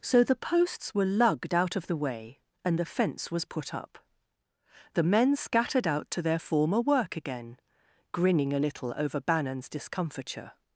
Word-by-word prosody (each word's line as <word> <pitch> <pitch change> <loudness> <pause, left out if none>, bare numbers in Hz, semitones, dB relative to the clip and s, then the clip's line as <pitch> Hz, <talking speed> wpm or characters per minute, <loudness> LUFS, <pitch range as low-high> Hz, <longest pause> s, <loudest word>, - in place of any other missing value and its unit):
So 245 -1 +6
the 260 +2 +2
posts 345 +4 0
were 200 -1 +3
lugged 205 0 +2
out 175 +1 +2
of 190 -3 -4
the 175 - -1
way 130 -4 -5 0.3
and 170 -2 +2
the 175 - -1
fence - - -2
was 170 0 -1
put 155 -3 -7
up - - -9 0.9
the 170 - +2
men 225 - +5
scattered 240 -4 +1
out 150 -2 -1
to - - -1
their 165 0 +1
former 160 +7 +2
work 255 -6 +2
again, 125 -6 -8 0.5
grinning 170 -6 +2
a 140 - +1
little 140 -4 -2
over 150 -1 -2
Bannon's 135 -6 -1
discomfiture. 150 -3 -6
165 Hz, 165 wpm, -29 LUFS, 145-205 Hz, 0.9 s, So